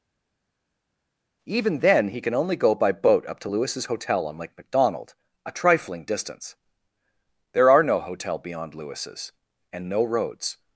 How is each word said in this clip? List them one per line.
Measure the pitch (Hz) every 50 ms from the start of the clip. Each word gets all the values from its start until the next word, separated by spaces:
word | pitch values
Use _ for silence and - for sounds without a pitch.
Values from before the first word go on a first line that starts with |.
| _ _ _ _ _ _ _ _ _ _ _ _ _ _ _ _ _ _ _ _ _ _ _ _ _ _ _ _ _
Even | 151 190 240 208 214 165 131
then, | 139 190 190 135 107 98
he | 107 123
can | - 117 117
only | 127 160 185 185
go | - 127 110 107
by | - 110 101
boat | 92 - - 110 107 90 -
up | - 80 _
to | -
Lewis's | 104 101 107 127 127 - 135 113
Hotel | - 120 110 - - 110 95 80
on | 76 78 80
Lake | 85 - _
McDonald, | - - _ - 131 131 110 87 65 57 - _ _ _ _ _ _ _
a | -
trifling | - - - 175 170 160 - - 90 85 78
distance. | - 107 101 - - 64 _ - - - _ _ _ _ _ _ _ _ _ _ _ _ _ _ _ _ _ _ _
There | - - 127 131
are | 135 151
no | 160 139 107 90
hotel | 78 85 92 90 - 98 82
beyond | 78 - 90 85 82 82 80 76
Lewis's, | 78 76 71 67 - - - - - - - _ _ _ _ _ _ _ _
and | - 90 90 90
no | 98 107 120
roads. | 113 117 113 95 73 - _ - - - _ _ _ _